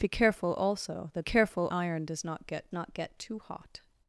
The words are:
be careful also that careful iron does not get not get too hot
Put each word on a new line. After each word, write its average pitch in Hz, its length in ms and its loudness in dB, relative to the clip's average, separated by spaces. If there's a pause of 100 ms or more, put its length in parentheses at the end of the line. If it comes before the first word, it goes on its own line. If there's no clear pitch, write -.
be 208 60 2
careful 208 480 4
also 180 580 -2
that 165 140 -4
careful 202 500 4
iron 170 340 0
does 160 180 -6
not 160 220 -6
get - 260 -8
not 175 200 -6
get - 240 -6
too 220 220 -10
hot - 400 -14 (300)